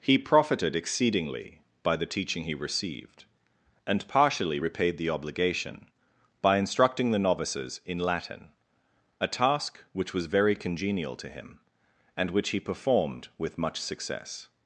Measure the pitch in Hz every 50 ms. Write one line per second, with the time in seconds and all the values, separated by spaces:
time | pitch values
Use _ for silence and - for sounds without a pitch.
0 | - - 135 131 135 - 156 151 151 - 143 - 92 80 71 82 - - - -
1 | 127 117 98 90 80 71 65 60 57 58 - _ _ _ _ _ _ 85 82 78
2 | 82 - - 101 92 - - 85 78 82 76 69 73 76 - - 101 92 73 53
3 | - - _ - - _ _ _ _ _ _ _ _ _ _ _ _ - 101 104
4 | - - - 135 147 143 - - 98 82 76 71 78 82 - - 90 87 85 78
5 | 82 80 80 73 69 76 69 - 90 90 90 - - - - - - _ _ _
6 | _ _ _ _ _ _ _ _ - 98 98 101 101 101 - - 127 127 - -
7 | 127 120 110 101 98 92 90 82 78 - - 69 65 64 - - _ 87 90 87
8 | 87 90 87 85 - - - - - 78 _ _ _ _ _ _ _ _ _ _
9 | _ _ _ _ - - - - 123 131 147 147 - - _ - - _ _ 92
10 | 92 - - 92 85 78 92 98 104 107 104 104 - 92 87 80 95 101 101 95
11 | 78 65 64 - - 65 64 67 - - - _ _ _ _ _ _ _ _ _
12 | _ _ _ - 92 87 87 101 101 - - 98 - - 92 - - 135 127 107
13 | 85 73 62 64 65 - _ - 82 78 - - 82 78 - - - - - -
14 | - - 64 - - - - - - _ _ _ _